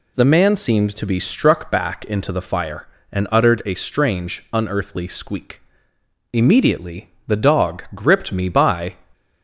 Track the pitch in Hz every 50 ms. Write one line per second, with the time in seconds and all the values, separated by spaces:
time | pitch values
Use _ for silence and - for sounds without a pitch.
0 | _ _ _ - 123 135 151 170 190 202 208 196 - - 113 104 104 101 - -
1 | 110 92 95 92 - - - - - 151 165 - - - - 92 90 85 - -
2 | - - 107 98 - - 87 90 - - - 87 85 78 76 - - - _ _
3 | _ _ - 101 104 - 110 113 117 117 117 104 - 104 92 - - - - 151
4 | 147 127 98 90 87 92 - - - _ - 113 113 - 98 101 95 - - 92
5 | 87 92 - - - - 104 90 - _ - _ _ _ _ _ _ _ _ _
6 | _ _ _ _ _ _ - 117 117 135 208 262 220 131 87 - 90 87 85 90
7 | - _ _ _ _ - 107 104 107 139 156 139 95 82 82 90 - - - 98
8 | 101 135 185 196 - - 98 92 92 92 85 139 151 139 90 85 85 90 - -
9 | _ _ _ _ _ _ _ _